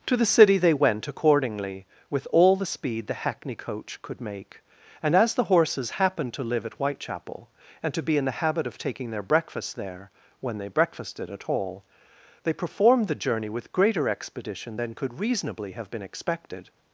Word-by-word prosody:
To 250 - +3
the 235 - +3
city 205 -2 +9
they 175 -3 +5
went 110 -6 +2
accordingly, 110 -11 +1 0.2
with 140 -2 -3
all 185 +3 +7
the 195 0 -3
speed 115 - -4
the - - -5
hackney - - -4
coach - - -8
could - - -10
make; 100 -2 -10 0.4
and 155 +2 +2
as 225 +4 +6
the 245 - +1
horses 160 - +2
happened 185 - 0
to 135 - -4
live 115 -1 -2
at - - -12
Whitechapel 140 0 -5 0.3
and - - -3
to - - -2
be 160 - +1
in 145 -2 +1
the 130 - -3
habit 160 0 0
of - - -9
taking 130 -4 -5
their 105 -2 -5
breakfast 160 +10 0
there, 95 0 -9 0.3
when 120 -5 -5
they 100 - -6
breakfasted 100 - -2
at - - -11
all, 95 0 -3 0.6
they 165 - +1
performed 220 +8 +4
the 155 - -1
journey 110 -5 -2
with 115 +2 -8
greater 190 -4 +3
expedition 110 -2 -6
than 120 -1 -5
could 130 +6 -6
reasonably 205 - -2
have - - -10
been - - -7
expected. - - -7
140 Hz, 190 wpm, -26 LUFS, 110-180 Hz, 0.6 s, city